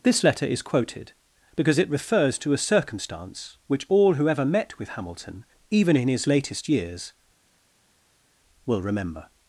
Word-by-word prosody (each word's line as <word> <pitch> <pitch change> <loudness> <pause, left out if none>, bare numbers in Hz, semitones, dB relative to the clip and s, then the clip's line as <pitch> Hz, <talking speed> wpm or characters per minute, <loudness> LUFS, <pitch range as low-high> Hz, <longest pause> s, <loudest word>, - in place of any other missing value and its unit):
This 250 -1 +4
letter - - +3
is - - -3
quoted - - -3 0.5
because 160 -2 +3
it 180 -2 +3
refers 145 - +1
to 145 -2 -1
a - - +2
circumstance 100 - -3
which 140 0 -2
all 195 0 +6
who 150 0 +1
ever 145 -3 0
met 205 +11 -1
with 105 - -10
Hamilton, 95 +3 -12 0.3
even 200 -7 +5
in 125 -1 0
his 125 -3 0
latest 145 +1 0
years, 90 - -2 1.5
will 115 -6 -1
remember. 95 -6 -6
140 Hz, 150 wpm, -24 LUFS, 100-160 Hz, 1.5 s, all